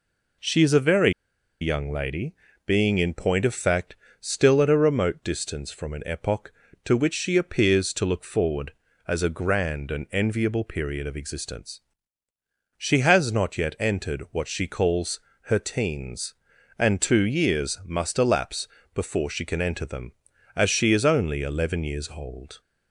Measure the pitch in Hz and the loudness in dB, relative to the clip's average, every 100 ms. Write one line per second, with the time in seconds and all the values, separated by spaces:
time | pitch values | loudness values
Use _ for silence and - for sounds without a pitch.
0 | _ _ _ _ - 165 151 143 135 196 | _ _ _ _ 0 4 6 6 4 4
1 | 143 90 _ _ _ _ 80 73 71 73 | 4 2 _ _ _ _ -2 -2 -2 -4
2 | 67 78 135 _ _ _ - 98 104 98 | -4 -4 -8 _ _ _ 0 2 4 2
3 | 87 82 95 92 120 - 95 90 - - | 0 0 0 2 0 0 0 0 -2 -20
4 | _ _ - - 135 139 143 151 151 139 | _ _ -10 4 6 6 4 4 4 4
5 | 90 - - 80 - 73 69 - 78 73 | 0 0 -6 -6 -6 -8 -10 -10 -8 -8
6 | - 82 - 104 - _ _ - - 120 | -8 -4 -2 -2 -4 _ _ -20 0 2
7 | 156 - - 180 175 - 98 95 90 - | 2 -2 0 0 0 2 4 4 2 -4
8 | 92 90 - 113 85 73 71 _ _ _ | -2 -2 -2 0 0 -2 -8 _ _ _
9 | - 87 87 80 90 98 85 73 71 73 | -6 -2 -2 -2 0 0 0 -4 -6 -6
10 | 69 95 107 110 110 113 110 - 73 71 | -4 -2 -2 0 -2 -2 -4 -6 -6 -6
11 | 71 71 71 76 - 60 - - _ _ | -6 -8 -10 -10 -10 -12 -14 -20 _ _
12 | _ _ _ _ _ _ _ _ - 143 | _ _ _ _ _ _ _ _ 0 2
13 | 135 185 131 110 92 - 78 - 110 98 | 4 4 4 0 0 -2 -4 -2 -2 -2
14 | - 71 - 82 76 - 92 - 90 87 | -4 -6 -6 -6 -6 -6 -6 0 2 2
15 | 87 - _ _ - 104 - - 101 71 | -2 -8 _ _ -2 -2 0 -4 -2 -4
16 | 65 60 - _ _ _ _ - 113 98 | -8 -10 -12 _ _ _ _ 0 2 2
17 | - 117 101 151 143 78 69 - 92 82 | 4 4 4 2 2 0 -2 -6 -4 -4
18 | 82 - 123 82 65 - - _ _ - | -2 0 2 2 0 -10 -12 _ _ -8
19 | - 92 73 - - 82 87 85 73 65 | -4 -2 -2 -6 -4 -2 -2 -4 -6 -8
20 | 62 _ _ _ _ - 101 - 113 107 | -12 _ _ _ _ -2 0 2 4 4
21 | 139 156 82 71 69 73 82 87 76 73 | 4 2 0 -2 -2 -2 0 -2 -4 -6
22 | 73 76 69 64 69 - _ _ _ | -8 -10 -12 -14 -18 -20 _ _ _